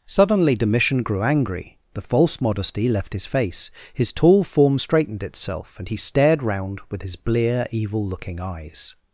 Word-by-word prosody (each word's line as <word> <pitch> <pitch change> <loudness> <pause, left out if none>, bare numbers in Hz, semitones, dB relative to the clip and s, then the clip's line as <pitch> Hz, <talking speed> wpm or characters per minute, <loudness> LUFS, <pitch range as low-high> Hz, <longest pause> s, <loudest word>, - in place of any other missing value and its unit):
Suddenly 195 - +4
Domitian 120 +3 +1
grew 105 -3 -3
angry, 120 -10 -2 0.2
the - - -9
false 155 +6 +2
modesty 105 +2 -1
left 100 -4 -3
his 100 -2 -3
face, 125 -10 -2 0.2
his 120 - +1
tall 185 +5 +6
form 140 -4 +3
straightened 130 -8 +1
itself, 100 - -2
and 90 - -11
he 110 - -6
stared 145 +6 +3
round 100 -3 -5
with 100 -3 -9
his 95 -3 -8
blear, 115 +5 -1
evil 110 -1 -4
looking 95 -1 -9
eyes. 85 -4 -6
110 Hz, 165 wpm, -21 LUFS, 95-140 Hz, 0.2 s, tall